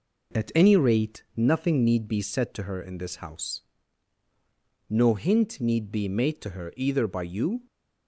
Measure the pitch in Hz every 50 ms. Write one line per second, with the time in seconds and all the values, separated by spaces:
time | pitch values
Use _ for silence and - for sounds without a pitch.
0 | _ _ _ _ _ _ - 110 104 - - 165 180 208 208 185 139 123 113 110
1 | 110 107 - - _ _ _ 117 113 127 160 160 - 175 160 135 117 117 117 113
2 | 107 107 113 104 98 - - 131 123 - _ - 98 98 95 92 82 92 92 87
3 | 90 87 - - 82 78 78 - - - - - _ _ _ _ _ _ _ _
4 | _ _ _ _ _ _ _ _ _ _ _ _ _ _ _ _ _ _ 107 113
5 | 120 120 110 98 101 165 214 226 220 220 - - 120 117 117 117 107 101 104 107
6 | 101 95 95 107 123 151 156 _ - 107 87 90 87 82 - - 131 139 135 135
7 | 117 101 90 92 90 87 87 101 127 180 226 247 - _ _ _ _ _ _ _
8 | _